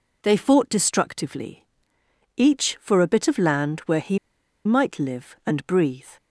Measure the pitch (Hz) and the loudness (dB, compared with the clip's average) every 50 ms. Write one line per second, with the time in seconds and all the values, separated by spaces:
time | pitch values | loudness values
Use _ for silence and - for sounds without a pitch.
0 | _ _ _ _ - 202 208 - - - 269 285 - _ - 202 - - - 202 | _ _ _ _ 0 0 0 2 4 4 4 4 2 _ -2 -2 -2 0 -2 -2
1 | - - - - 165 143 - 135 - - - _ _ _ _ _ _ _ _ _ | -4 -4 -6 -10 -10 -10 -10 -12 -12 -12 -14 _ _ _ _ _ _ _ _ _
2 | _ _ _ _ _ _ _ - 247 302 285 - - - - - _ - 214 180 | _ _ _ _ _ _ _ 2 2 2 2 2 -4 -6 -6 -10 _ 0 2 2
3 | 175 165 - 220 - - 294 - 185 160 147 143 147 147 156 160 - - 160 156 | 4 2 2 0 0 -2 0 0 0 0 0 0 -2 -4 -6 -6 -4 -4 -4 -4
4 | - - 196 196 _ _ _ _ _ _ _ _ _ 208 226 269 277 - - - | -2 -4 -6 -6 _ _ _ _ _ _ _ _ _ 0 0 0 0 -2 -4 -6
5 | 147 131 127 123 - - - _ _ - 156 143 - - 180 185 165 139 127 131 | -6 -6 -6 -10 -12 -18 -20 _ _ -4 -4 -4 -4 -2 0 0 0 0 -4 -8
6 | - - - _ _ _ | -18 -20 -20 _ _ _